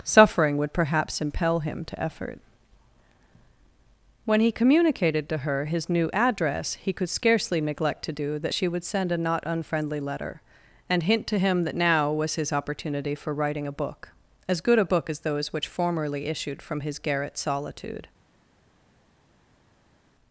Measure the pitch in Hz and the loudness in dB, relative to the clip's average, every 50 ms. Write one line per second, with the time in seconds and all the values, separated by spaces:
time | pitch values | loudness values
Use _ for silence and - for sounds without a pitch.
0 | - - - 214 214 208 - - 160 147 143 143 147 147 - - 165 139 170 156 | -6 6 8 8 8 8 6 2 2 2 2 0 -2 0 0 -2 0 2 2 0
1 | 147 - - - 160 147 - - 175 165 170 165 147 156 - - 160 - - - | 0 -2 -4 -4 -4 -2 -2 0 0 2 0 0 -2 -4 -6 -6 -8 -8 -6 -6
2 | - 160 - - - - - - _ _ _ _ _ _ _ _ _ _ _ _ | -6 -6 -6 -8 -10 -10 -10 -14 _ _ _ _ _ _ _ _ _ _ _ _
3 | _ _ _ _ _ _ _ - _ _ _ _ _ _ _ _ _ _ _ _ | _ _ _ _ _ _ _ -20 _ _ _ _ _ _ _ _ _ _ _ _
4 | _ _ _ _ _ 214 214 214 226 233 220 - 233 254 285 330 339 330 - - | _ _ _ _ _ 2 2 4 4 2 2 4 6 6 6 8 6 4 2 2
5 | 185 165 147 156 147 - 156 147 123 151 139 139 147 151 165 170 160 - 175 170 | 2 2 2 0 -2 -2 -4 -2 -2 -2 -2 0 0 0 -2 -2 0 2 2 2
6 | 165 160 - 196 233 254 214 - 175 143 139 - 160 - - - - 196 185 - | 2 2 2 2 2 2 2 2 -2 -2 -2 -2 -6 -6 -8 -4 -4 -6 -2 -2
7 | 185 170 - - - 226 226 214 - - 180 160 151 151 147 - 156 151 143 - | -4 -4 -4 0 2 4 4 4 2 -2 -2 0 0 -2 -2 0 -2 -2 -2 -4
8 | - - 147 156 147 143 151 147 151 - - - 196 175 170 180 - - - 196 | -8 -8 -6 -4 -4 -4 -4 -4 -4 -4 -2 0 -2 -2 -2 -2 -4 -2 -2 -2
9 | 185 175 175 170 165 165 165 - - 160 165 165 160 - - 156 151 147 151 147 | 0 0 0 0 0 0 -2 -2 -2 -2 -4 -4 -2 -2 -2 -2 -2 -2 -4 -4
10 | 143 139 143 143 147 - - - _ _ - - _ _ _ - _ _ 180 175 | -4 -6 -6 -6 -8 -8 -10 -12 _ _ -20 -20 _ _ _ -20 _ _ 0 0
11 | 156 180 226 220 - - 214 196 185 196 185 180 170 151 - 170 175 175 165 156 | 4 2 2 2 2 -2 0 2 2 2 2 2 0 0 0 0 2 4 4 4
12 | 147 147 156 151 151 160 - - 151 - 147 143 - - 147 - - 156 143 143 | 2 2 0 0 -2 -2 -2 -4 -2 -2 -2 -2 -2 -4 -8 -6 -4 -4 -4 -4
13 | 139 143 147 143 - 156 147 143 151 147 151 151 147 143 143 - 147 135 - _ | -4 -4 -6 -4 -6 -6 -2 -2 -2 -2 -2 -4 -6 -6 -4 -4 -4 -6 -6 _
14 | - - _ _ _ _ _ _ _ - 185 165 - 240 240 226 196 165 185 170 | -20 -20 _ _ _ _ _ _ _ -2 -2 0 4 4 4 4 4 2 2 0
15 | - - 151 - - 156 147 147 151 - - 156 - - - - 175 175 170 160 | 0 -2 -8 -4 -4 -2 -2 -2 -4 -4 -4 -6 -6 -4 -2 -2 0 0 0 0
16 | 151 147 143 143 143 - 156 - - 151 139 - - - 156 147 139 151 143 - | -2 -2 -4 -4 -4 -4 -4 -4 -4 -6 -8 -8 -8 -6 -6 -4 -4 -6 -6 -4
17 | - 156 143 139 143 - _ - - 147 139 143 147 147 143 - - - - - | -4 -4 -2 -2 -4 -6 _ -6 -4 -2 -4 -4 -4 -8 -10 -10 -10 -10 -10 -10
18 | - - _ _ _ _ _ _ _ _ _ _ _ _ _ _ _ _ _ _ | -12 -16 _ _ _ _ _ _ _ _ _ _ _ _ _ _ _ _ _ _
19 | _ _ _ _ _ _ _ _ _ _ _ _ _ _ _ _ _ _ _ _ | _ _ _ _ _ _ _ _ _ _ _ _ _ _ _ _ _ _ _ _
20 | _ _ _ _ _ _ | _ _ _ _ _ _